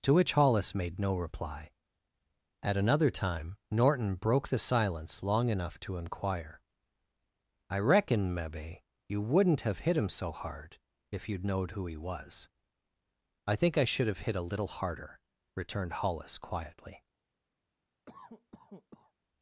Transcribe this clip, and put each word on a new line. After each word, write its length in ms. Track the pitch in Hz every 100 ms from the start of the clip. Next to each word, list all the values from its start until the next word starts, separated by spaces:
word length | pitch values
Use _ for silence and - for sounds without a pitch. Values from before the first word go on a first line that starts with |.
To 120 | -
which 180 | 160 175
Hollis 420 | - 143 110 -
made 240 | 98 87 90
no 180 | 98 92
reply. 560 | 85 - 82 76 78 _ _ _ _ _ _ _ _ _
At 140 | - 98
another 320 | 104 151 147
time 480 | - 95 82 82 98 _
Norton 460 | 110 131 135 104 92
broke 320 | 113 135 -
the 120 | 123
silence 640 | - 123 104 80 80 -
long 280 | 98 110 120
enough 280 | 101 85 -
to 160 | - 90
inquire: 640 | 85 - 98 90 80 - _ _ _ _ _ _ _ _ _ _ _
"I 100 | 98
reckon 540 | 107 196 - 110 95
mebbe 480 | 87 80 80 78 87 _ _ _
you 100 | 104
wouldn't 480 | 107 156 185 151 110
have 120 | 95
hit 180 | - 165
him 100 | 101
so 240 | - 87
hard 460 | - 82 78 - - _ _ _
if 160 | 95 -
you'd 160 | 95
knowed 280 | 98 95 92
who 140 | 104 87
he 120 | 80
was?" 500 | 87 87 - - - _ _ _ _ _ _ _ _ _ -
"I 120 | 104
think 200 | 170 151
I 60 |
should 240 | 123 - 113
have 120 | 95
hit 180 | - 98
a 120 | 87
little 180 | 101 98
harder," 520 | - 90 80 - - _ _ _
returned 380 | - 87 104 90
Hollis 460 | - 98 82 - -
quietly. 680 | - 87 80 - - - _ _ _ _ _ _ _ _ _ _ - - - 226 _ - - 196 _ - _ _ _ _